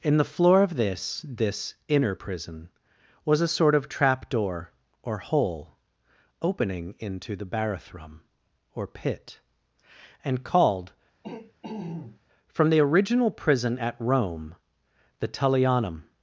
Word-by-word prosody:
In 150 -2 +4
the 150 - +4
floor 180 +2 +6
of 180 -7 -1
this 100 - -2
this 110 -5 -3
inner 140 -10 +2
prison 85 -3 -9 0.6
was 150 +1 +4
a 170 - +2
sort 155 -2 +4
of 145 -2 +1
trap 130 -2 +1
door, 95 -8 -3 0.3
or - - -4
hole, - - -2 0.7
opening 100 - -2
into 100 -1 -7
the 105 - -9
barathrum, 90 -6 -6 0.5
or - - -6
pit, - - -7 0.8
and 130 -1 -3
called, 95 - +3 1.5
from 160 0 +2
the 160 - +5
original 195 +10 +4
prison 125 -5 +1
at 120 0 -3
Rome, 95 -11 -1 0.6
the - - -3
Tullianum. 125 - +1
120 Hz, 120 wpm, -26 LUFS, 95-150 Hz, 1.5 s, floor